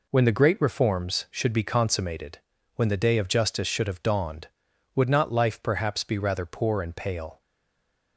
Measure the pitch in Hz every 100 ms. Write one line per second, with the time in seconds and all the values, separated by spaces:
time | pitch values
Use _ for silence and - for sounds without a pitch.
0 | _ 131 120 107 147 202 143 - 120 92
1 | 90 - - - 123 113 104 120 113 -
2 | 90 82 73 - _ _ _ - 113 98
3 | 117 117 95 117 107 - 95 - 101 92
4 | 113 104 82 78 - _ _ _ _ -
5 | 127 143 - 120 117 - - 92 107 -
6 | - 104 98 95 90 - 113 107 85 -
7 | 101 87 80 - _ _ _ _ _ _
8 | _